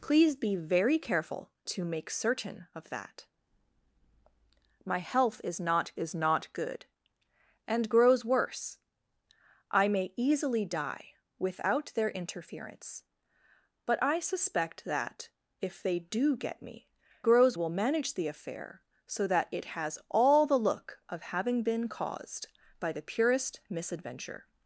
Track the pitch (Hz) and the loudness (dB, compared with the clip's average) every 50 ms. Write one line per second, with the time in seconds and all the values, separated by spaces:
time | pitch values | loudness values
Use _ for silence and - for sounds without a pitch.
0 | - - 294 302 330 311 277 - - 208 196 180 160 156 180 180 196 254 311 320 | 0 4 6 6 6 6 4 0 -2 -2 -2 -2 0 2 2 2 4 4 2 0
1 | - - 196 160 160 - - - - _ _ _ _ - - - 175 170 165 160 | 0 0 -2 -2 -2 -2 -8 -8 -8 _ _ _ _ -8 -6 -4 -4 -4 -4 -6
2 | 160 - - - - 220 262 254 - 190 - 175 175 _ _ 160 - - 143 110 | -6 -6 -6 -2 0 0 -2 -2 -4 -10 -10 -12 -16 _ _ -16 -10 -8 -8 -8
3 | 98 - _ - - _ _ _ _ _ _ _ _ _ _ _ _ _ _ _ | -8 -10 _ -20 -20 _ _ _ _ _ _ _ _ _ _ _ _ _ _ _
4 | _ _ _ _ _ _ _ _ _ _ _ _ _ _ _ _ _ 185 180 180 | _ _ _ _ _ _ _ _ _ _ _ _ _ _ _ _ _ -2 -2 -2
5 | 175 - - 254 262 226 226 - - - 170 - 170 170 170 170 170 - _ - | -2 0 2 4 4 4 0 -2 -6 -6 -4 -2 0 2 2 2 2 -2 _ -6
6 | 165 160 - 160 160 156 160 147 - - - - 156 - - - - _ _ _ | -6 -4 -2 0 2 2 2 2 0 -6 -6 -6 -4 -4 -6 -10 -14 _ _ _
7 | _ _ _ _ _ _ _ _ _ _ _ _ _ - 220 233 226 220 226 233 | _ _ _ _ _ _ _ _ _ _ _ _ _ -4 -2 -2 0 4 4 6
8 | 240 247 262 247 233 220 262 240 - - - - - - - _ _ _ _ _ | 8 8 6 6 4 0 2 2 2 -2 -6 -12 -12 -12 -14 _ _ _ _ _
9 | _ _ _ _ _ _ _ _ _ _ _ _ _ _ - 190 196 208 202 196 | _ _ _ _ _ _ _ _ _ _ _ _ _ _ 2 2 4 4 2 0
10 | 185 185 _ - 240 277 302 285 311 269 240 226 208 170 - 156 147 135 - - | -2 -2 _ -2 2 2 2 2 0 0 0 0 -2 -2 -2 -4 -4 -4 -8 -10
11 | - - _ _ _ _ _ _ 190 185 185 - - 185 220 294 302 - _ 226 | -14 -20 _ _ _ _ _ _ -4 -4 -2 -2 -2 0 0 0 -2 -4 _ -2
12 | 220 220 - 185 175 - - 180 165 - - 156 139 98 - _ - - - - | -2 -2 -2 -4 -8 -6 -8 -12 -12 -10 -12 -12 -12 -12 -14 _ -16 -16 -16 -16
13 | _ _ _ _ _ _ _ _ _ _ _ _ _ _ _ _ _ - 240 - | _ _ _ _ _ _ _ _ _ _ _ _ _ _ _ _ _ -2 0 2
14 | 247 277 311 349 330 - 381 359 - - - 175 165 165 - - - 180 151 139 | 2 0 0 -2 -2 -4 -4 -4 -4 -2 -2 -2 -2 -2 -6 -12 -6 -4 -2 -2
15 | 120 - - - - - _ _ _ _ _ _ - 185 - - - 190 180 175 | -2 -4 -8 -14 -18 -18 _ _ _ _ _ _ -6 -6 -6 -4 -2 -2 -2 -2
16 | 170 _ - 220 269 302 269 - - - - _ - - - - _ _ _ _ | -4 _ -2 0 2 2 2 0 -4 -8 -8 _ -12 -16 -16 -16 _ _ _ _
17 | _ _ _ _ - 226 233 240 247 262 220 170 170 165 170 185 208 254 311 320 | _ _ _ _ 4 6 8 8 8 6 4 0 -2 -2 0 0 0 0 0 0
18 | 269 - - - 165 151 151 - - - 120 - - - - - _ _ _ _ | -2 -4 -4 -2 -4 -4 -4 -6 -10 -10 -10 -10 -12 -14 -16 -20 _ _ _ _
19 | _ - - - 202 180 185 170 - - - 175 - - - 170 160 156 - - | _ -10 -4 -4 0 2 2 2 2 0 -6 -6 -6 -6 -6 -4 -4 -4 -6 -8
20 | - _ - 220 240 269 294 302 302 285 285 254 220 190 110 113 _ - - _ | -10 _ 2 4 6 6 6 6 6 4 2 2 4 2 0 0 _ -18 -20 _
21 | _ - 180 160 - - - 180 196 240 247 247 214 226 226 226 233 226 - - | _ -10 -10 -10 -8 -4 -4 -2 0 0 0 0 0 0 0 -2 -4 -4 -4 -4
22 | 175 - - - - - - - - - _ _ _ - _ _ - 165 151 147 | -4 -4 -4 -8 -10 -12 -12 -12 -12 -14 _ _ _ -20 _ _ -4 -4 -4 -4
23 | - - - - 226 240 254 262 - - - - _ _ 185 165 170 - 180 156 | -8 -6 0 2 2 4 4 2 0 -6 -10 -12 _ _ -6 -6 -4 -6 -8 -8
24 | - 120 123 123 - - - - - _ _ _ _ | -8 -12 -10 -10 -12 -12 -12 -14 -16 _ _ _ _